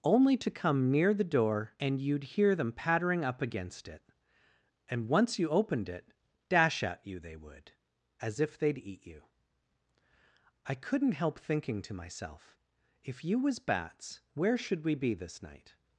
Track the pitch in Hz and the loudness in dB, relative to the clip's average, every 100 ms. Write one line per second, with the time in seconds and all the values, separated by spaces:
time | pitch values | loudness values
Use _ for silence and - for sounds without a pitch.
0 | 147 226 269 262 214 - 170 139 127 143 | 4 6 6 4 0 0 2 4 4 4
1 | 185 208 180 135 110 107 110 _ 139 135 | 4 2 2 2 4 2 -4 _ -4 -2
2 | 139 143 139 - 202 185 120 - 165 165 | -2 -2 -2 2 2 4 -2 -2 0 0
3 | 180 175 139 123 127 104 90 - - 78 | 2 0 -2 -2 -4 -4 -8 -12 -16 -16
4 | _ _ _ _ _ _ _ _ - 120 | _ _ _ _ _ _ _ _ -6 -6
5 | 113 160 240 - 160 165 220 131 92 90 | 2 2 2 0 2 2 2 -2 -4 -8
6 | _ _ _ _ _ 175 160 - 101 87 | _ _ _ _ _ 4 4 2 -4 -6
7 | 101 90 80 80 76 71 - _ _ _ | -12 -12 -12 -16 -18 -20 -20 _ _ _
8 | _ _ 113 104 151 - 151 143 98 92 | _ _ -8 -2 -4 0 -2 -2 -10 -16
9 | 87 76 _ _ _ _ _ _ _ _ | -16 -20 _ _ _ _ _ _ _ _
10 | _ _ _ _ _ _ - 135 - 269 | _ _ _ _ _ _ -8 -8 -2 0
11 | 269 143 160 - - 151 143 104 - 92 | 0 0 -2 -4 -2 -2 -2 -6 -6 -12
12 | 85 - 82 78 - _ _ _ _ _ | -12 -12 -12 -12 -20 _ _ _ _ _
13 | - 123 160 240 277 240 - 95 82 _ | -12 -8 -2 0 -2 -4 -2 -2 -4 _
14 | - - _ 139 190 240 - 170 156 147 | -18 -18 _ -2 0 0 -2 -2 -2 0
15 | 131 95 87 - 80 69 - _ _ | 0 -2 -8 -12 -16 -18 -20 _ _